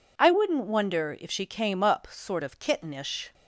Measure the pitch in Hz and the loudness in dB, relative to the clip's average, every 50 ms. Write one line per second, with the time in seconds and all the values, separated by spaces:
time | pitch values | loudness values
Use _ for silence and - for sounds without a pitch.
0 | _ _ _ - 262 339 359 403 427 403 339 277 208 202 214 214 208 196 180 165 | _ _ _ 6 6 6 8 6 2 2 0 -2 -2 0 0 0 0 0 0 -2
1 | 156 151 143 - - 156 - - 196 _ - - 226 208 190 185 196 208 175 - | -2 -4 -6 -10 -10 -8 -6 -6 -6 _ -6 -4 -2 -2 0 2 4 4 2 2
2 | - - - - - - 196 165 147 135 - _ - - 294 - - 156 143 135 | -2 -18 -18 -16 -8 -4 -4 -4 -4 -6 -10 _ -2 -2 -2 -2 -2 -10 -10 -8
3 | 143 - - - - - _ _ _ | -8 -8 -8 -8 -10 -14 _ _ _